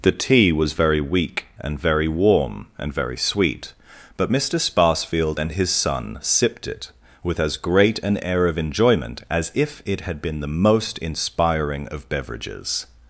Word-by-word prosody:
The 95 - +6
tea 115 -7 +5
was 75 -1 0
very 80 -1 +2
weak, 85 +3 -2
and 75 0 -6
very 80 0 +1
warm, 90 +7 +2
and 75 -1 -7
very 60 -1 -4
sweet; - - 0 0.4
but - - -1
Mister 135 +5 +1
Sparsfield 80 - +1
and 75 +1 -3
his 95 -1 0
son 95 - 0
sipped - - +2
it - - -9 0.3
with 85 -1 -3
as 75 -3 0
great 100 +5 +3
an 100 0 -1
air 90 0 0
of 85 -1 -1
enjoyment 75 -6 +1
as 85 0 -2
if 145 +1 -1
it 100 -2 -3
had 85 -6 -7
been 80 -3 -5
the 70 +1 -6
most 110 +6 +2
inspiring 80 -2 -2
of 75 -1 -12
beverages. - - -5
85 Hz, 165 wpm, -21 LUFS, 75-95 Hz, 0.4 s, The